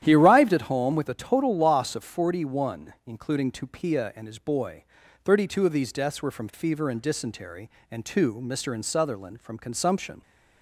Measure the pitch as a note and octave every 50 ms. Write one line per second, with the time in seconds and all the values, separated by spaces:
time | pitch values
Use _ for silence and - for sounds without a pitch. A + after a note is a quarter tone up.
0 | - D#3 D#3 D3+ D#3 F#3 A3+ C#4 D4 G#3+ F3+ D3+ - - C#3 B2+ B2 C3 D#3 D#3
1 | C#3+ - B2 - - - A#3+ C4+ C#4 C4 G#3 E3+ D#3+ D#3+ D3+ C3 B2 - - A2+
2 | - - - - E3+ F3 F3 F3+ D#3 C#3 C3 C#3 C#3 B2 F#2 C#2+ D2+ - - _
3 | _ B2+ A2+ - - - D3+ C#3 C3+ B2+ - - C#3 C3 - - - E3+ D#3 C3+
4 | A2+ G2+ - A2+ A2 A2 A2 A2 _ D3+ D3 C#3 A#2 F#2 D#2 D#2 _ _ _ _
5 | _ - _ _ _ - G3 G#3 G3+ - - F#3+ G3 F3 D3+ D3 C3 A2 - C#3
6 | C3+ D3 - - - C#3 - - A2+ G#2 - - - E3 D#3 D3 D#3 C#3 A#2+ A2+
7 | A#2 D3+ D#3 - - A#2 G2+ - G2+ F2 E2+ F2+ G#2+ - _ _ _ _ A2+ A2+
8 | A2 - - G#3 E3+ B2 G#2 A2+ C3 A#2+ C3 - - C#3+ A#2+ A2 G#2+ - - D#3+
9 | D#3+ C#3+ A#2 G2 G2 F2+ F#2+ - _ - A2 A2+ - A#2+ A#2 - - F3 G3 F#3
10 | - - - - _ _ _ _ _ _ _ _